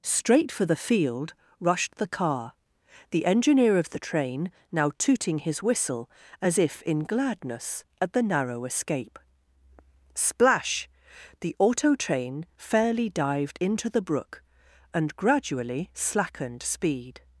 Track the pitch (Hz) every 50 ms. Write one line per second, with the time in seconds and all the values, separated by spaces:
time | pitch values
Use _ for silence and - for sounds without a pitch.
0 | - - - - - - 233 302 339 - - - 202 165 165 - - - 240 208
1 | 156 131 117 123 147 165 - _ _ _ _ _ 175 175 180 175 - - _ -
2 | 214 180 - - 190 160 139 123 117 117 _ _ _ _ _ _ _ _ - -
3 | - _ - 165 - 175 190 233 240 302 294 262 247 226 202 180 160 - - 147
4 | - - - 156 139 127 123 135 170 185 _ _ _ _ - 160 147 147 - _
5 | - - 269 - - 190 156 151 - 165 151 - - 226 247 - - - 131 117
6 | 117 _ _ _ - - - _ - 185 165 202 175 143 - - - - 160 151
7 | 151 - 214 240 277 269 214 _ - 127 117 113 - - - - - _ _ _
8 | 185 185 - 247 240 208 180 143 135 123 120 120 123 131 - - - - 160 131
9 | 120 - _ - _ _ _ _ _ _ _ _ _ _ - - _ _ _ _
10 | _ _ _ - - - - - 233 262 240 175 - - - - - _ _ _
11 | _ - - - - - - _ - 170 - _ 196 226 240 - - 302 285 -
12 | - - 156 131 123 127 131 147 165 _ _ _ - - - 220 220 233 226 226
13 | 233 214 - - 143 139 143 143 143 143 - - 175 185 220 208 - 226 - 240
14 | 185 - 151 127 - _ - - _ _ _ _ _ _ _ _ _ _ - 170
15 | 156 147 - - 190 226 285 277 - - 147 127 117 120 123 139 185 - _ -
16 | - - - 208 196 - - - 147 123 120 120 - - - - - 165 139 127
17 | 120 127 127 - _ _ _ _